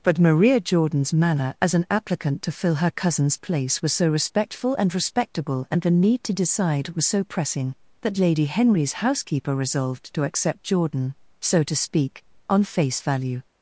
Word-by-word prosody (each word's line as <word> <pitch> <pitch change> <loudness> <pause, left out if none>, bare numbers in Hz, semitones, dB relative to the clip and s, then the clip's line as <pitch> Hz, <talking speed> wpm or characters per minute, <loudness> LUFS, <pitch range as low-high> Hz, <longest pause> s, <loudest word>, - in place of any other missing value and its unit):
But 180 -3 +3
Maria 175 +10 +6
Jordan's 155 -6 0
manner 160 -5 +2
as 180 -1 +3
an 175 0 +2
applicant 180 -9 -2
to 170 - -3
fill 165 +2 -1
her 175 +3 +1
cousin's 150 -5 0
place 135 -7 -2
was 155 - +2
so 170 -3 +2
respectful 210 - -1
and 185 -3 +1
respectable, 160 - -2
and 170 +2 0
the 175 - +2
need 205 +8 +3
to 210 - -2
decide 170 -6 0
was 160 -3 +2
so 195 +4 +2
pressing, 140 -8 -3 0.3
that 205 -5 -2
Lady 160 -4 +3
Henry's 175 - +2
housekeeper 160 - -1
resolved 130 -1 -3
to 155 - -2
accept 160 +2 -1
Jordan, 145 -8 -2 0.3
so 175 -5 +3
to 150 +2 -4
speak, 140 -1 -1 0.2
on 195 0 +4
face 165 - -1
value. 130 -3 -3
165 Hz, 170 wpm, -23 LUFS, 140-185 Hz, 0.3 s, Maria